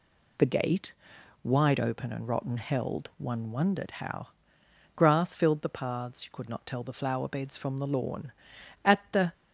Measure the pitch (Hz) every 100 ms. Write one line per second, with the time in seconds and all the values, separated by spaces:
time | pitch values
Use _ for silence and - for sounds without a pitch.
0 | _ _ _ - 131 - - 180 - -
1 | - - - _ - 135 151 131 117 117
2 | 117 117 113 117 - 120 - 135 - -
3 | - _ 139 117 113 117 185 190 - -
4 | - - - _ _ _ _ _ _ -
5 | 160 156 175 - 160 151 151 - 127 123
6 | 123 123 - - 113 113 - 123 120 -
7 | 135 131 135 143 135 - 139 135 139 139
8 | 123 87 131 _ - - - - 202 202
9 | - 202 180 - _